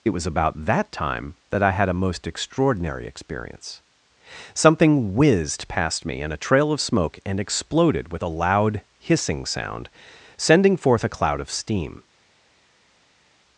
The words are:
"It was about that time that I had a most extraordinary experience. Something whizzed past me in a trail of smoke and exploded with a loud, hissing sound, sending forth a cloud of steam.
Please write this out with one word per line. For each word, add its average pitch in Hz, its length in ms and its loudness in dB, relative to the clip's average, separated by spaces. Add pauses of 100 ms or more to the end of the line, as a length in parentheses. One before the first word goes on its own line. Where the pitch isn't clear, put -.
"It 110 80 0
was 87 160 -4
about 78 400 -2
that 139 280 0
time 69 420 -6 (140)
that 101 140 0
I 98 80 4
had 95 180 0
a 90 40 0
most 92 320 -2
extraordinary 87 800 -4
experience. - 760 -14 (720)
Something 151 600 4
whizzed 104 540 2
past - 380 -4
me 67 160 -6
in 78 100 -6
a 76 60 -6
trail 147 340 2
of 147 100 -2
smoke 104 440 -2
and 98 140 -4
exploded 110 720 0
with 85 120 -6
a 90 60 -4
loud, 98 540 0 (160)
hissing 76 480 -2
sound, 57 440 -8 (460)
sending 190 400 6
forth 120 280 2
a 113 60 -2
cloud 73 300 -2
of 69 100 -10
steam. - 540 -6 (1500)